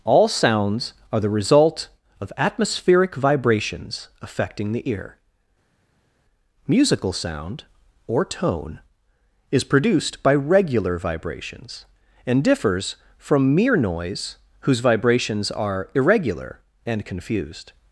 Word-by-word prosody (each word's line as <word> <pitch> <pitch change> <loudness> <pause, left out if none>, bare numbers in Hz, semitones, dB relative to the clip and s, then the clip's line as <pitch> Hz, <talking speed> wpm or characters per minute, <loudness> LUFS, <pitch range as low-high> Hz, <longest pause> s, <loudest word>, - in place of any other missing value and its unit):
All 215 - +6
sounds 110 - 0 0.2
are 115 - 0
the 105 0 -1
result 145 +10 +3 0.3
of - - -11
atmospheric 190 -4 +2
vibrations 125 -5 -1
affecting 105 0 -6
the 120 +1 -5
ear. - - -6 1.5
Musical 240 - +2
sound, 80 -4 -8 0.4
or - - 0
tone, - - -5 0.7
is - - +2
produced - - +1
by 135 +1 +5
regular 140 - +2
vibrations, 85 -2 -9 0.4
and 125 +2 +1
differs 95 - 0 0.2
from 135 - +2
mere 230 +4 +4
noise 85 -6 -4 0.2
whose 130 -4 +1
vibrations 115 -3 +2
are 95 -3 -5
irregular - - +1 0.3
and 115 -3 -4
confused. 90 -3 -8
115 Hz, 105 wpm, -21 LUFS, 100-145 Hz, 1.5 s, All